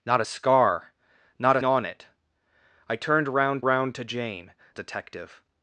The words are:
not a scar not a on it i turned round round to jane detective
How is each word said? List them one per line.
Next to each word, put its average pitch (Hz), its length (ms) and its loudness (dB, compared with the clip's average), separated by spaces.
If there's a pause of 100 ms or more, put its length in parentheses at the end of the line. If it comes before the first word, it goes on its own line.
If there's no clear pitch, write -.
not 120 160 2
a 110 40 0
scar 117 640 2 (500)
not 131 160 4
a 127 80 0
on 131 220 0
it - 220 -12 (800)
i 117 80 -2
turned 151 320 0
round 135 340 -2
round 131 360 0
to 127 100 -10
jane 110 480 -8 (180)
detective - 720 -14 (200)